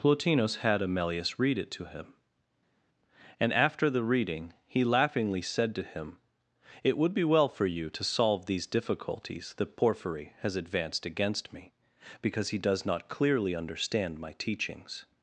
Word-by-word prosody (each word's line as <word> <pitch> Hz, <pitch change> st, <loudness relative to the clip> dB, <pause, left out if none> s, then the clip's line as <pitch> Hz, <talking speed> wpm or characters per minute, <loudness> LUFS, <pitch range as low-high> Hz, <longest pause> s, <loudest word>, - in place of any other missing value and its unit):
Plotinos 145 Hz, -6 st, +4 dB
had 105 Hz, -2 st, +4 dB
Amelius 85 Hz, -2 st, -1 dB
read 130 Hz, +2 st, +2 dB
it -, -, -5 dB
to -, -, -10 dB
him; -, -, -14 dB, 1.2 s
and 115 Hz, -, +3 dB
after 150 Hz, +2 st, +4 dB
the 125 Hz, -4 st, 0 dB
reading 90 Hz, -9 st, 0 dB
he 130 Hz, 0 st, +2 dB
laughingly 120 Hz, -6 st, +3 dB
said 110 Hz, +4 st, -1 dB
to 95 Hz, -, -3 dB
him, 80 Hz, -3 st, -11 dB, 0.6 s
"It 130 Hz, -, +3 dB
would 170 Hz, +4 st, +3 dB
be 180 Hz, -, +2 dB
well 155 Hz, -3 st, +6 dB
for 105 Hz, -, -1 dB
you 85 Hz, -4 st, -2 dB
to -, -, -8 dB
solve 105 Hz, -6 st, +2 dB
these 95 Hz, -2 st, -2 dB
difficulties 115 Hz, +4 st, -4 dB
that -, -, -4 dB
Porphyry 75 Hz, -4 st, 0 dB
has 105 Hz, -3 st, -2 dB
advanced 85 Hz, -2 st, -2 dB
against 100 Hz, +5 st, -2 dB
me, -, -, -17 dB, 0.5 s
because -, -, -1 dB
he 105 Hz, -, -2 dB
does 95 Hz, 0 st, +1 dB
not 85 Hz, -, -2 dB
clearly 130 Hz, -11 st, +2 dB
understand 85 Hz, +1 st, -2 dB
my 80 Hz, -1 st, -10 dB
teachings." 105 Hz, +5 st, -5 dB
105 Hz, 160 wpm, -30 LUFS, 85-125 Hz, 1.2 s, well